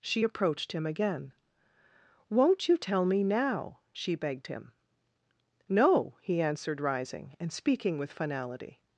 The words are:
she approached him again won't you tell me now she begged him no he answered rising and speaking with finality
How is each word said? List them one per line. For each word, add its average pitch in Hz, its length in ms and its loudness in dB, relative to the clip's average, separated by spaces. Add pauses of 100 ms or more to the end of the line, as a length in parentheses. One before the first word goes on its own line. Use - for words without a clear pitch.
she - 240 0
approached 185 480 0
him 156 160 -4
again 160 460 -4 (960)
won't 277 400 4
you 339 80 6
tell 185 280 0
me 196 180 4
now 208 560 -2 (140)
she - 220 -4
begged 139 320 -6
him 117 240 -10 (960)
no 202 540 4
he 170 200 0
answered 151 400 -2
rising 135 580 -4
and 170 140 -6
speaking 208 460 0
with 143 120 -4
finality 131 680 -6 (160)